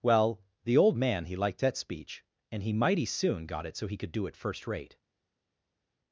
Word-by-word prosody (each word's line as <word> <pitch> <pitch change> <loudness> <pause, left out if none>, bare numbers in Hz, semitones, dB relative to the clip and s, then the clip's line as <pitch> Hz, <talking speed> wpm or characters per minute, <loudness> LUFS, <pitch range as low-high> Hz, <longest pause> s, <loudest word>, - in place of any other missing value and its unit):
Well, 110 -2 +5 0.2
the 120 +3 +3
old 215 - +8
man 115 -9 +1
he 90 - -7
liked 100 -1 -1
that 130 -2 +2
speech, 75 -4 -8 0.3
and 105 -3 -5
he 110 +1 -1
mighty 175 - +3
soon 140 - 0
got 80 0 -6
it 80 - -10
so - - -4
he 105 0 -6
could 85 - -8
do - - -2
it - - -7
first - - -6
rate. - - -6
110 Hz, 205 wpm, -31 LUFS, 90-120 Hz, 0.3 s, old